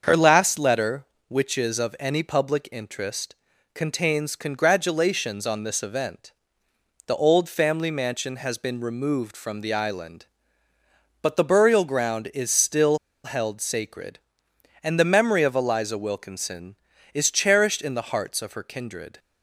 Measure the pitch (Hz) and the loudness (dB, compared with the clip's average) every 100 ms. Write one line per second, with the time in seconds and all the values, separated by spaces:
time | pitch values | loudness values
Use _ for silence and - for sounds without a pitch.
0 | - 165 160 165 190 - 143 113 110 139 | 4 6 8 8 4 0 2 2 0 -4
1 | _ _ _ 131 135 - 117 113 117 - | _ _ _ -4 -2 -2 -2 -2 -4 -4
2 | 135 151 165 147 135 147 - 120 107 - | -4 -4 0 0 0 -4 -4 -12 -12 -8
3 | 98 - - - _ _ _ - 156 - | -6 -6 -12 -16 _ _ _ -6 -6 0
4 | 165 151 151 - 147 135 160 190 180 160 | 0 0 -4 -8 -8 0 2 4 0 0
5 | 175 - 120 101 107 107 107 - 104 123 | 0 0 -6 -6 -4 -4 -4 -6 -6 -6
6 | 123 - - _ _ _ _ _ _ _ | -6 -10 -20 _ _ _ _ _ _ _
7 | - - 151 170 170 - 156 160 165 151 | -6 2 4 4 2 0 0 2 -2 -2
8 | 123 123 - 127 131 117 131 123 120 120 | -4 -4 -8 -8 -8 -6 -6 -6 -6 -4
9 | 143 139 110 - 113 107 107 107 107 95 | -2 -2 -2 -8 -10 -8 -4 -2 -2 -6
10 | 82 85 - _ _ _ _ _ _ _ | -12 -18 -20 _ _ _ _ _ _ _
11 | _ _ 156 156 151 190 220 220 165 131 | _ _ -2 0 4 6 6 4 2 0
12 | 117 113 110 139 123 - - 151 151 151 | 0 -4 -6 -8 -2 0 2 4 4 2
13 | _ _ - 135 110 104 - 117 107 90 | _ _ -8 -4 -4 -4 -4 -4 -6 -12
14 | 90 - _ _ _ _ _ _ 156 165 | -14 -16 _ _ _ _ _ _ -4 2
15 | 170 196 233 196 143 131 123 113 107 107 | 4 4 4 2 2 2 0 0 -2 -4
16 | 104 101 - 95 - 90 90 107 _ _ | -4 -6 -8 -10 -8 -10 -14 -18 _ _
17 | _ 147 147 - 202 202 208 - 147 120 | _ -2 0 2 4 4 4 0 -4 -6
18 | - 113 98 - 104 - - 135 120 90 | -2 -4 -4 -8 -8 -12 -12 -12 -10 -12
19 | 78 - _ _ | -14 -18 _ _